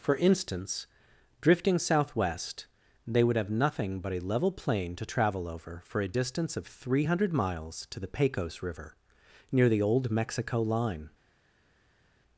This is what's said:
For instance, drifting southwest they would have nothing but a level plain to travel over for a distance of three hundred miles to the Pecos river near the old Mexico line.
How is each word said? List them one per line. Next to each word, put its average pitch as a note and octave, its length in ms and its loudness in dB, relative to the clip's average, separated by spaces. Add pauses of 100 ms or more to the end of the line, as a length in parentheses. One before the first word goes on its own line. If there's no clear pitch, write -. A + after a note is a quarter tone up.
For C#3 140 2
instance, C#3 720 0 (540)
drifting F3 360 4
southwest A#2+ 880 -2 (400)
they A#2+ 180 2
would A#2+ 120 4
have G#2 160 0
nothing A2 480 -2
but F#2+ 140 -4
a F2+ 60 -2
level A2+ 320 0
plain F#2+ 440 -4
to - 100 -8
travel G2 420 0
over E2+ 380 -10
for - 160 -2
a G2 160 -2
distance B2+ 400 -2
of - 100 -6
three C3+ 400 -2
hundred F3 300 0
miles F2 560 -4
to - 100 -12
the F#2 80 -8
Pecos A#2 540 -2
river D#2+ 340 -8 (560)
near B2 180 6
the G#2+ 120 4
old A2+ 300 2
Mexico A#2 500 -2
line. A2 480 -2 (1300)